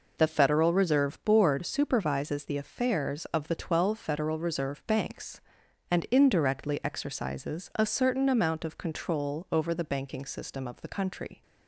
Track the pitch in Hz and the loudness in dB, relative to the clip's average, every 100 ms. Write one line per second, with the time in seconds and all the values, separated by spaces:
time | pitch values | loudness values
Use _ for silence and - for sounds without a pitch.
0 | _ - 160 - 139 151 165 175 180 151 | _ 0 0 4 4 6 4 4 4 2
1 | 143 - - 220 175 139 - - 294 240 | 2 -2 2 6 6 2 -2 -2 2 2
2 | 180 139 147 147 - 143 139 - 254 180 | 2 -2 -2 -4 -4 -6 -6 -4 0 0
3 | 139 143 - 156 147 165 - 170 190 220 | -2 -4 -4 -4 -2 -4 0 2 2 0
4 | - 147 156 156 170 160 135 143 - 214 | -4 -2 0 0 -2 -2 -4 -6 -2 0
5 | - - - - _ _ _ _ _ 175 | 0 -8 -14 -14 _ _ _ _ _ -2
6 | - 262 277 185 139 135 147 143 147 - | 4 6 6 4 2 -2 -4 -4 -4 -6
7 | 147 - 131 135 - 160 - - 214 - | -8 -6 -6 -4 -6 -6 -6 -2 -2 2
8 | 262 254 269 247 165 160 160 - 165 151 | 0 2 2 2 0 -2 -6 -4 -6 -4
9 | - 156 143 147 - 160 160 160 147 139 | -2 -2 0 -4 0 0 0 -2 -2 -4
10 | 139 131 139 - 123 135 131 120 - - | -4 -8 -8 -8 -8 -6 -8 -8 -8 -4
11 | 190 - - - _ _ | -4 -4 -12 -12 _ _